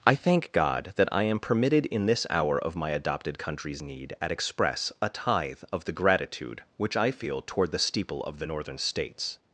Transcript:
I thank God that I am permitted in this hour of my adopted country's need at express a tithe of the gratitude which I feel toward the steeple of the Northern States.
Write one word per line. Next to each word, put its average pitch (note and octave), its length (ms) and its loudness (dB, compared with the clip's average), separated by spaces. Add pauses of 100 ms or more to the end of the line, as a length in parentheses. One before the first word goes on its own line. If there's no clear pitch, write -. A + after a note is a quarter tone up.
I B2 120 8
thank F3 360 2
God D#2 440 2
that G2 160 4
I G2 120 2
am G#2+ 140 2
permitted C3 480 2
in G2+ 220 0
this A#2 240 2
hour D2+ 260 2
of E2+ 180 -2
my D#2 140 -2
adopted D2 500 -2
country's - 460 -8
need C3+ 400 -10
at E2 100 -2
express - 600 -2 (100)
a G#2 80 0
tithe E2 540 -2 (100)
of F2 120 -6
the - 60 -4
gratitude D2+ 720 2 (160)
which - 180 -2
I A2+ 140 2
feel C#2+ 320 -4
toward F2+ 300 0
the F2+ 80 -2
steeple D2+ 440 -2
of D2+ 140 -8
the D#2 80 -4
Northern D2+ 340 -4
States. - 600 -4 (160)